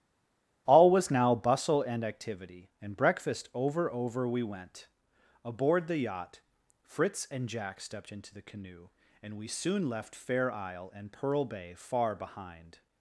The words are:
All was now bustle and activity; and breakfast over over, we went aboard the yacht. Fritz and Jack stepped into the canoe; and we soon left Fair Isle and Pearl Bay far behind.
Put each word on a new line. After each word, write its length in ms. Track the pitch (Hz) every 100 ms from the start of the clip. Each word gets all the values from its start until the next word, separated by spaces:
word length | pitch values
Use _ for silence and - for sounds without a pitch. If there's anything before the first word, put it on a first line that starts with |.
| _ _ _ _ _ _ -
All 240 | 147 180
was 220 | 190 180
now 240 | 135 123 120
bustle 460 | 120 135 - 143
and 200 | 120 120
activity; 680 | 110 107 - 95 90 90 90 _
and 160 | 104 98
breakfast 520 | 143 180 - 120 -
over 340 | 123 139 156 175
over, 340 | 123 123 117 123
we 160 | 123
went 460 | 113 98 90 - - _ _ _ _ _
aboard 420 | 120 110 139 180 165
the 120 | 165
yacht. 420 | 117 92 87 - _ _ _ _
Fritz 460 | _ - 185 196 -
and 180 | 135 120
Jack 320 | 113 98 98
stepped 300 | - 104 -
into 240 | 104 -
the 80 | 104
canoe; 460 | - 104 92 87 87 _ _ _
and 140 | 107 107
we 100 | 107
soon 420 | - 165 202 147
left 280 | 113 - -
Fair 340 | - 127 127
Isle 400 | 107 95 90 92
and 200 | 101 104
Pearl 320 | - 139 143
Bay 300 | 131 107 87 87
far 400 | - 123 113 95
behind. 640 | 92 - 90 82 82 - _ _